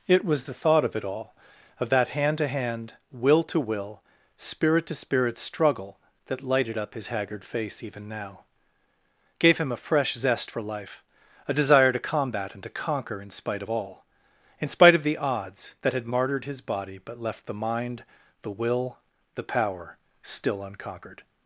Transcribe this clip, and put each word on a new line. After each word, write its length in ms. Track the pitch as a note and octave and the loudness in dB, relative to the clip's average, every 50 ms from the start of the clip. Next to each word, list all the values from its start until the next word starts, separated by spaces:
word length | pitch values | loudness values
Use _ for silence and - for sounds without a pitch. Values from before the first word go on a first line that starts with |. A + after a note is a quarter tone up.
| _ | _
It 180 | - F#3 F#3 G#3 | 4 4 4 6
was 200 | F3+ D3+ C3+ - | 2 0 0 -2
the 80 | - B2+ | -6 -10
thought 320 | - - E3 D#3 D#3 C3 | 0 2 4 6 6 4
of 100 | A2+ - | 2 -2
it 100 | A2 G2+ | -4 -4
all, 300 | G2 F#2+ G#2+ A2 - _ _ - - - - - _ _ - | -4 -6 -6 -8 -12 _ _ -20 -20 -20 -20 -20 _ _ -6
of 100 | B2+ A2 | -2 2
that 200 | C#3 C3 B2 - | 4 2 2 2
hand 280 | A#2+ C#3+ C#3+ D3 D#3 D3+ | 0 0 0 0 2 0
to 80 | D3+ | -2
hand, 460 | C3 B2+ C#3 B2 A#2+ A#2 A2+ A2+ A2+ - _ _ _ | -2 -2 -2 -2 -2 -4 -6 -8 -12 -16 _ _ _
will 320 | C#3 B2 A#2 C3+ D3+ E3 D#3+ | -10 2 6 6 6 6 4
to 160 | - - E3 | 2 0 0
will, 420 | C3 G#2+ A2 G#2 G2 G#2 G#2+ - _ _ _ _ _ _ _ | 0 0 -2 -4 -4 -8 -10 -16 _ _ _ _ _ _ _
spirit 500 | - - - - - - D#3 D#3+ E3 D#3+ | -2 -2 -2 0 2 2 4 4 2 2
to 80 | - D#3 | 0 -6
spirit 420 | - - _ C#3 B2+ B2+ A#2+ A2+ | -6 -2 _ 2 2 2 2 0
struggle 640 | - - - - - E3 D3+ C#3 - F#2+ G2+ - _ _ _ _ _ _ | -2 -4 -4 0 4 4 4 4 2 -8 -12 -14 _ _ _ _ _ _
that 180 | - C3+ B2+ C#3 | -6 -6 -6 -2
lighted 340 | B2+ C3 C3 B2 A2+ A2 | 0 2 2 2 0 -2
up 160 | A2+ G#2 - - | -6 -6 -6 -8
his 140 | A#2 G2+ | -10 -8
haggard 380 | - A#2+ A2 G#2 G2+ G#2+ G2+ - | -4 -4 -4 -4 -4 -8 -12 -10
face 380 | - - A#2+ A2 G2+ - - A#2+ | -6 -4 -4 -4 -4 -4 -6 -8
even 240 | G#2+ - G#2+ G#2 | -8 -12 -12 -12
now, 340 | G#2 A2 G#2+ G2+ G2 G2 - _ _ _ _ _ _ _ _ _ _ _ _ _ _ _ _ _ _ _ _ | -10 -10 -10 -10 -10 -12 -18 _ _ _ _ _ _ _ _ _ _ _ _ _ _ _ _ _ _ _ _
gave 200 | - E3 D#3+ - | 6 6 6 6
him 120 | D#3+ C3+ | 0 -2
a 60 | B2 | -2
fresh 380 | - - - E3 D3 C3 - - | -6 -2 0 2 2 2 0 -2
zest 340 | A#2 A#2 C3 A#2+ - - | 0 2 2 2 2 -2
for 140 | - - A#2+ | -4 -4 -8
life, 420 | G#2 G#2+ G#2+ G#2 G2+ - - - _ _ _ _ _ _ _ - _ | -6 -6 -8 -8 -10 -12 -16 -20 _ _ _ _ _ _ _ -12 _
a 60 | - C3+ | -2 0
desire 380 | C#3+ D3 C3 D3+ C3+ C3 C3 | 2 6 6 8 8 8 6
to 80 | A#2+ A#2+ | 4 0
combat 540 | - - - D3+ C3+ C3 G#2+ G2+ G2 F#2+ - | -4 -2 -2 -2 -2 0 -2 -6 -6 -8 -10
and 100 | G2+ F2+ | -12 -14
to 60 | A2 | -10
conquer 520 | _ - - E3 D3+ C3+ - - A2+ G2 | _ -6 -4 -2 -2 -4 -4 -6 -10 -10
in 100 | G2+ G2+ | -8 -8
spite 320 | - - - A#2 G#2 G2 | -8 -6 -4 -4 -4 -4
of 80 | G2 G#2+ | -4 -2
all, 360 | A2+ A2+ G2 F#2 F2+ - _ _ _ _ _ _ _ _ _ _ _ _ | -2 -2 -2 -4 -12 -18 _ _ _ _ _ _ _ _ _ _ _ _
in 100 | D#3 C#3+ | -4 -4
spite 260 | - - F3 F3 E3+ | 6 8 8 8 8
of 80 | D#3+ C#3+ | 6 0
the 140 | D3+ D#3 | -2 -2
odds 580 | - D3 C#3 B2+ A2 G2 G2+ F#2+ - - - - _ | -2 -2 -2 -2 -4 -6 -10 -12 -12 -14 -14 -14 _
that 120 | - C3+ B2+ | -2 0 0
had 140 | B2+ A#2 | 0 -4
martyred 380 | A#2 B2 B2 B2+ C3 C#3 C3+ C3+ | -2 0 0 0 0 -2 -4 -4
his 160 | C#3 C#3 B2 | -8 -10 -10
body 380 | _ - A2 G2 G2 F#2+ F#2+ F#2+ _ | _ -6 -4 -4 -4 -8 -12 -14 _
but 180 | - A#2+ A#2+ | -14 -10 -6
left 260 | A2+ A2+ G2+ - _ | -6 -6 -6 -6 _
the 60 | - G#2+ | -10 -6
mind, 500 | G#2 A2 A2+ A2+ A#2 A#2+ B2 B2 A2+ - _ - _ _ _ _ _ - | -4 -2 -2 -2 -2 -4 -6 -8 -10 -14 _ -20 _ _ _ _ _ -10
the 80 | A2 | -10
will, 480 | G2 G2 A2+ A#2+ A#2+ B2 B2+ B2+ - _ _ _ _ _ _ _ _ | -6 -2 0 0 0 0 -2 -4 -8 _ _ _ _ _ _ _ _
the 80 | - A#2 | -10 -8
power 540 | - - B2 A2 G2+ F#2 F2+ E2+ D#2+ - _ _ _ _ _ | -2 0 0 0 0 -2 -6 -12 -16 -18 _ _ _ _ _
still 420 | - - - - - B2+ G#2 G2 G2 | -8 -6 -6 -2 -2 -2 -2 -2 -6
unconquered. 600 | G2 G2 - - A2 F#2 F2 - G2 F#2+ - - _ _ _ _ | -12 -12 -12 -12 -12 -12 -12 -16 -18 -20 -20 -20 _ _ _ _